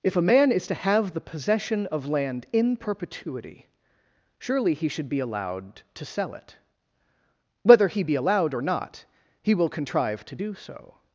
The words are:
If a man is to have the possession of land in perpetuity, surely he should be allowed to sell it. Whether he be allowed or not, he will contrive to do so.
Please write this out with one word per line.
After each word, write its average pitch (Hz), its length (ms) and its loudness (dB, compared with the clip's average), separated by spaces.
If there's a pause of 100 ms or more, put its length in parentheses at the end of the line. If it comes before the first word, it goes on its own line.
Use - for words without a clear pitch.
If 190 120 0
a 180 60 4
man 254 300 6
is 185 160 0
to 165 80 -4
have 196 380 0
the 160 80 -4
possession 208 680 -2
of 139 200 -4
land 139 460 -2
in 240 240 2
perpetuity, - 920 -8 (720)
surely 247 340 0
he 151 140 -2
should 147 220 -4
be 143 100 0
allowed 98 640 -4 (120)
to 151 100 -12
sell 175 300 -6
it. - 220 -18 (1040)
Whether 208 260 8
he 202 160 -2
be 147 100 0
allowed 156 400 0
or 120 60 -2
not, 156 440 -6 (380)
he 214 120 2
will 170 140 2
contrive 131 580 -2
to 127 100 -12
do 196 200 -8
so. - 420 -18 (180)